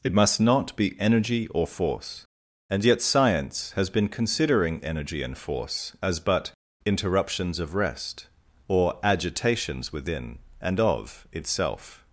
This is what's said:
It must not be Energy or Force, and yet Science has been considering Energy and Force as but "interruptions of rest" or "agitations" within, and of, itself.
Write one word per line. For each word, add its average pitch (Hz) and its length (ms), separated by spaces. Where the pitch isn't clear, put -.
It 85 120
must 104 260
not 127 380
be 101 220
Energy 113 500
or 82 180
Force, - 580
and 101 160
yet 117 160
Science 98 760
has 95 140
been 104 180
considering 110 760
Energy 76 400
and 64 140
Force - 640
as 87 200
but - 320
"interruptions 92 760
of 82 160
rest" - 520
or 90 340
"agitations" 90 880
within, 67 480
and 92 180
of, 80 540
itself. - 800